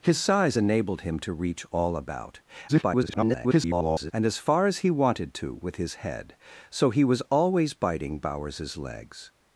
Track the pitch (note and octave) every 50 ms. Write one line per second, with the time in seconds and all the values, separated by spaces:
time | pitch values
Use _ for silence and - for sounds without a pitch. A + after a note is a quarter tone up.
0 | - F3 E3 - - - G3 G3+ F#3+ C#3+ A2 A#2+ G#2 G#2 G#2+ A2+ G#2+ F#2 F#2 E2
1 | - F2 D#2+ D#2 - G#2+ F2 D#2 F2+ F2 E2+ - - - - E2+ F2 F2 E2+ D2+
2 | C2+ C#2+ C#2+ A#1+ A1 A#1+ - - _ _ - - - - C#3+ D#3+ - G2+ G2 B2
3 | B2+ - - - A2+ A2 B2 B2 A#2+ B2 B2+ D#3+ - E2+ E2+ F2 E2 D#2+ D#2+ D#2+
4 | - D#2+ - A2+ A2 A2+ G#2 - - - D3+ E3+ F#3+ G3+ F#3 - - F#3 E3 C#3+
5 | C#3 B2+ A2 - F2 C#2+ - - - C#2 A#1+ - - F2+ - - F2 D#2+ - -
6 | - F2 C2 G#1+ - - - _ - - - - - - - - D#3 C3 G#2+ C#3+
7 | C#3+ B2 B2+ A#2+ - _ C#3 D3 E3+ F#3 F#3+ F3+ D#3+ C#3+ - _ - F2+ E2 D#2
8 | D2+ C#2+ D2+ D2 - D2+ C#2+ D2 D2 D2 D2 - D#2 C2+ - D#2 C#2+ B1+ A1+ G#1+
9 | A1+ - - - - - _ _ _ _ _